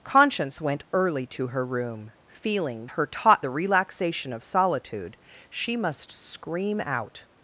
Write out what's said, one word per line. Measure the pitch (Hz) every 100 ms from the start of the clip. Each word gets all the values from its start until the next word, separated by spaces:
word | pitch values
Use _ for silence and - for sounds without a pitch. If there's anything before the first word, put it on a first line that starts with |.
Conscience | - 269 285 - 139 -
went | 156 143 -
early | 190 185 143 127
to | - 127
her | 131
room, | 127 127 120 110 107 _ _
feeling | - 220 202 151 113 120
her | - 147
taut | - 226 208
the | 139
relaxation | 135 190 190 190 - 175 165 135
of | 113
solitude, | - 190 185 139 - 107 90 - - - -
she | - - 233
must | 185 143 -
scream | - - - - 170 202 214
out. | 147 127 107 - - _